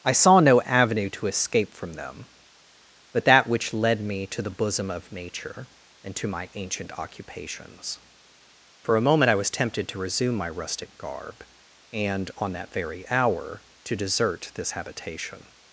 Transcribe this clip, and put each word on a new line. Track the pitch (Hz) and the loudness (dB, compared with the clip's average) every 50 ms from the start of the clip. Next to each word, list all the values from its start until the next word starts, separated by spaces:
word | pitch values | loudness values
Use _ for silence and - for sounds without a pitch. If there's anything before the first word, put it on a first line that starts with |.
| - | 2
I | 139 | 2
saw | 123 - - 185 185 190 | 4 6 8 8 10 10
no | 160 139 127 123 | 10 10 8 8
avenue | - - 127 123 123 110 113 110 101 98 | 6 4 4 4 4 4 4 0 -2 -2
to | - - - | -4 -4 -4
escape | 98 - - - - - 117 104 - - | -2 -2 -2 -4 2 2 0 0 0 -6
from | - - 85 80 | -12 -12 -10 -10
them | 73 71 65 67 - - - - _ _ _ _ _ _ _ _ _ _ _ _ _ _ _ | -10 -12 -12 -12 -14 -18 -20 -20 _ _ _ _ _ _ _ _ _ _ _ _ _ _ _
but | - 120 - | -2 0 6
that | 139 131 131 120 | 8 6 6 6
which | 117 117 113 - - - | 4 -2 -2 -2 -4 -2
led | 110 110 113 117 110 | 0 2 2 2 0
me | 107 104 101 98 98 | -2 -6 -6 -6 -6
to | - - - | -6 -6 -6
the | 101 101 | -6 -6
bosom | 95 - 113 104 - - 101 95 | -4 -2 -2 -2 -2 -2 -4 -4
of | 90 87 - - | -6 -8 -10 -12
nature | 107 92 90 87 - - - - - - 127 - - _ _ _ _ _ - | -12 -12 -12 -10 -12 -12 -12 -12 -12 -12 -14 -16 -18 _ _ _ _ _ -14
and | 98 98 | -10 -8
to | - - | -6 -4
my | 107 92 85 90 - - | -4 -4 -6 -8 -10 -10
ancient | 107 95 90 - - - - - | -10 -8 -8 -8 -8 -8 -10 -8
occupations. | - 82 - - - - - - 92 82 - - - 76 - - 90 - - - - - - _ _ _ _ _ _ _ _ _ _ _ _ _ _ _ | -10 -10 -10 -12 -16 -16 -14 -12 -12 -12 -10 -12 -14 -14 -18 -18 -14 -12 -12 -12 -12 -16 -20 _ _ _ _ _ _ _ _ _ _ _ _ _ _ _
For | - 113 | 2 2
a | 110 | 4
moment | 117 139 156 156 135 123 | 4 4 4 6 6 4
I | 110 | 4
was | 98 101 - | 2 0 -2
tempted | - - 131 113 - 110 98 - | -2 -2 -2 -2 -2 -6 -6 -6
to | - 101 | -6 -6
resume | 95 92 - - 123 123 120 | -6 -4 -2 -2 0 0 0
my | 104 87 85 | -2 -4 -6
rustic | 80 85 80 - - - 76 - _ | -6 -8 -6 -8 -8 -10 -10 -16 _
garb, | - - 76 67 67 - 78 - _ - _ _ _ _ _ _ _ _ _ - | -12 -10 -10 -10 -10 -12 -14 -16 _ -20 _ _ _ _ _ _ _ _ _ -4
and, | 110 104 101 98 98 95 - - | -4 -2 -2 -2 -2 -4 -6 -6
on | - 107 98 92 | -6 -6 -4 -4
that | 87 95 - - | -8 -10 -8 -6
very | 104 87 78 82 90 92 - | -6 -6 -6 -8 -10 -6 -2
hour, | 123 127 127 117 92 82 - 80 90 - - _ _ _ _ | 0 2 2 2 0 0 -6 -10 -12 -14 -16 _ _ _ _
to | - 117 | -6 -4
desert | 95 101 98 - - 117 104 85 - - - - | -4 -2 -2 0 0 0 0 -2 -6 -12 -12 -10
this | - 87 - | -8 -8 -6
habitation. | - - 82 - - - - - 80 80 - - - 95 - - _ _ _ _ | -8 -8 -10 -10 -14 -12 -12 -12 -10 -10 -10 -12 -12 -16 -20 -20 _ _ _ _